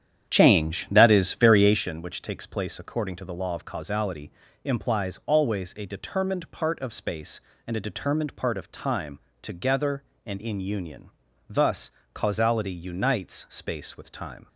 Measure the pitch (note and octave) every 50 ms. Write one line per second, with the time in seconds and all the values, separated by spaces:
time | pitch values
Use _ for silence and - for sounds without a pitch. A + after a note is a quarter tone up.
0 | _ _ _ _ _ _ - - F3+ C3+ G2+ E2 D#2 D#2+ D#2+ - - - G2+ G#2
1 | A2+ A#2 G#2+ G2+ F#2 - - _ A#2+ A2+ A2 G2+ G2+ G#2 G#2+ - - F#2+ D#2+ D#2+
2 | E2 F2+ - - - - G2 - - - - G#2+ F#2+ F2+ - - F2+ - - A#2+
3 | G#2+ F#2+ F2+ - F#2+ E2+ F2 F2 F#2 F2+ F2 E2 - - - E2+ D#2+ - G2+ G#2+
4 | G#2+ G2 F2 D#2 D2 D2 _ _ _ _ _ _ _ D3 B2 A2 - B2+ A2+ G#2
5 | G2 F#2+ F2+ - _ - D3+ D#3 D3+ A#2+ G#2+ G2 F#2 - - - G#2 G2 G2+ F#2+
6 | - - - F#3+ F#3+ F#3+ F#3+ F#3 E3+ _ - - E3 D#3+ E3 - C3+ A#2+ - -
7 | _ - F2 D#2 D#2 - - - _ _ _ _ _ - A2+ A2 G2 G#2 - -
8 | - C#3+ D3 D#3 D#3 D3 - - - B2 A2 G2 E2 _ - - - C#3 B2 G2+
9 | D#2+ D2 C#2+ - _ _ _ _ - - F#2+ F2 G#2 B2+ C3+ C3 D3 C#3+ C#3+ C#3
10 | _ _ _ _ _ A2 G2+ F#2+ G2+ A2+ G#2+ G2 F#2+ G2 G#2 G2+ F2+ D#2+ C#2 A1+
11 | G1+ F#2 _ _ _ _ _ _ _ _ G#2 C3+ D3 B2 G#2+ - - - _ _
12 | _ _ _ - - G#2 G2+ G2+ A2+ A2+ A#2 A2+ G2 G2 F2+ E2+ E2 F2+ F2 F2+
13 | A2+ C3+ C3 G#2 F2 - - - - _ - - - - E2+ D2+ - - - -
14 | - - - - F2+ D2+ A#1+ G1+ - _ _